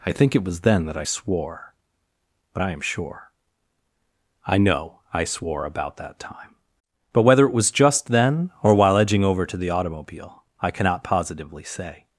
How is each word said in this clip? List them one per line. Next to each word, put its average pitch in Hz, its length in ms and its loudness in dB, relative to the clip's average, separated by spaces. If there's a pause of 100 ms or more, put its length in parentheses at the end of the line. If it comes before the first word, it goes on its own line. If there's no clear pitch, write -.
I 92 60 -2
think 135 240 2
it 113 80 2
was 87 180 -8
then 98 240 2
that 78 120 -8
I 76 80 -8
swore, 82 720 -6 (760)
but 92 100 -6
I 95 100 -2
am 80 100 -12
sure. - 500 -10 (1160)
I 95 140 0
know 82 420 0 (120)
I 82 120 -2
swore 76 400 -6
about 73 320 -8
that - 220 -16
time; - 380 -18 (560)
but 117 100 4
whether 131 240 8
it 120 60 -2
was 113 180 2
just 143 380 2
then, 139 420 2 (120)
or 104 120 6
while 98 220 6
edging 104 260 2
over 92 240 0
to - 100 -10
the 90 140 -4
automobile, 85 720 -8 (180)
I 90 100 -2
cannot 92 340 -2
positively 80 580 -4
say. - 420 -14 (140)